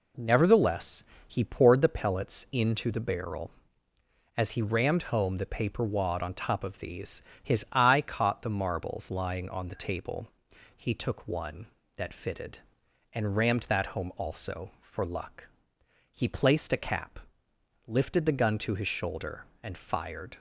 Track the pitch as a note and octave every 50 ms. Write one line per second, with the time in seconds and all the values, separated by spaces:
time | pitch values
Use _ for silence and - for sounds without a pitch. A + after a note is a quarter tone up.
0 | _ _ _ B2 A#2 A2+ A#2+ B2+ E3 F#3 A3+ G#3+ C#3 F2 E2 - - - - -
1 | - - - - - - - B2+ A2+ - - - C#3 A#2+ B2 C3+ D3 D#3+ - -
2 | - G#2+ F#2 F#2 G2+ - - - - - - B2 A2 A2+ A2+ - - B2 A2 A#2
3 | A#2 - F#2 F2 F2 F2 E2+ D#2+ D#2+ - - - _ _ _ _ _ _ _ _
4 | _ _ _ _ _ _ _ - A2+ - - B2 A2 G2+ A2 A2+ A#2+ C#3+ E3 F3
5 | - - A#2+ A2+ G2 F#2 F#2+ F2+ G2 - - - A2 G2 - - A#2+ G#2 G2+ G2+
6 | F#2+ F2 F2 F2+ F2+ F2+ G2 - - - A2 - - F#2+ G2 - G#2+ - F2 F2+
7 | G2+ - - - - - - - - - B2 G#2+ - - - C3 B2 B2 C3+ D3
8 | - - - - A2+ G2+ - - - A#2 G#2 G2+ F#2+ F2+ F2 E2 - - - -
9 | - - F#2+ F#2 F#2 F2+ F#2 F2+ F2+ F#2 - F#2 F#2 F2+ - - - - G2 E2+
10 | - - E2 E2+ A2 - _ _ _ _ - - - - _ _ - B2+ A2 -
11 | - B2 - - - - F2 E2 E2 D#2 D#2+ F#2+ A2+ - _ _ _ _ _ -
12 | F#2 E2+ - - - G2 E2+ - - - - - - _ _ _ _ _ _ _
13 | _ _ - A2+ G#2+ G#2 G2 G#2 A2+ A#2 A#2+ A#2+ - - G#2+ G2 G2 - - G#2+
14 | F2+ F#2 - - F#2 E2 - - - - - - F#2 F#2 - _ _ - - -
15 | G2 E2+ F2 D#2+ - - - - - - _ _ _ _ _ _ _ _ _ _
16 | _ _ _ - B2+ A2+ - - - C3 C#3+ D#3 - - C3+ - - - G#2 E2
17 | - - _ - - - _ _ _ _ _ _ _ _ _ _ _ - A2 B2+
18 | C3+ - - F3 D3+ D#3 C#3+ C3 A#2+ G#2+ G#2+ G#2+ - - G#2 F#2 G2+ - - -
19 | - E2+ E2 D#2+ D2 D2 D#2+ - - _ _ _ - A2 F#2 - - - - E2+
20 | E2 E2+ D#2+ D#2 F2+ - - -